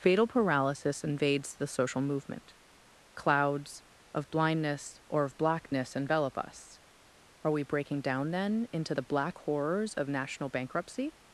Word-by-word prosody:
Fatal 190 +4 +7
paralysis 145 - +2
invades 145 -2 +1
the 145 - -2
social 130 -2 0
movement; 140 0 -4 0.6
clouds, 145 0 +2 0.3
of 150 -2 -3
blindness 160 -3 0
or 150 -1 +3
of 135 -2 -4
blackness, 155 -6 0
envelop 140 -1 +1
us: - - -8 0.6
are 155 - +3
we 150 -1 +1
breaking 145 0 -2
down, 135 +2 0
then, 205 +6 0
into 160 -1 -2
the 145 -2 +1
black 145 +6 -1
horrors 165 +9 0
of 145 -1 -2
NATIONAL 140 0 -3
BANKRUPTCY? 170 - -3
145 Hz, 140 wpm, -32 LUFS, 140-160 Hz, 0.6 s, Fatal